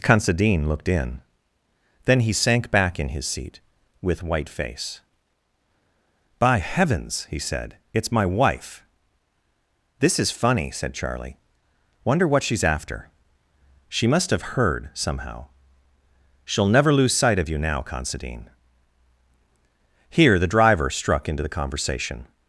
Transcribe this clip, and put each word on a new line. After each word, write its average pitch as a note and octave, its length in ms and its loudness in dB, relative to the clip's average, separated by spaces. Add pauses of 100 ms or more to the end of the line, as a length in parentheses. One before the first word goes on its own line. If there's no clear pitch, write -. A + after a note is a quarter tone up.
Considine G2+ 640 2
looked D2+ 220 -2
in. B1+ 320 -2 (840)
Then B2+ 160 4
he A2 120 0
sank A#2+ 380 0
back F#2+ 280 2
in C#2+ 100 -4
his C#2 180 -6
seat, - 340 -10 (400)
with F2+ 220 -2
white E2 260 -4
face. - 520 -10 (1400)
"By B2 180 4
Heavens!" G2 720 -2
he D2+ 80 -6
said, B1 400 -8 (160)
"it's - 180 -2
my A2 140 2
wife." F#2 580 -2 (1160)
"This D3+ 180 2
is G2+ 140 -2
funny," A2 400 -2
said - 240 -8
Charlie. B1 420 -8 (680)
"Wonder D3+ 240 2
what C#3 140 2
she's G#2 220 -2
after. D2+ 480 -2 (760)
She - 200 -2
must D#3 240 2
have - 260 -2
heard, C#2 380 0
somehow. B1 520 -8 (960)
She'll G2+ 260 0
never D3 220 6
lose C3+ 220 4
sight A#2 240 2
of E2+ 120 -2
you, D#2 100 -4
now, D2 240 -2
Considine." B1 680 -10 (1600)
Here B2 300 6
the F2 140 2
driver G#2+ 360 6
struck - 400 0
into D2+ 140 -2
the D2+ 80 -4
conversation. C2+ 800 -6 (180)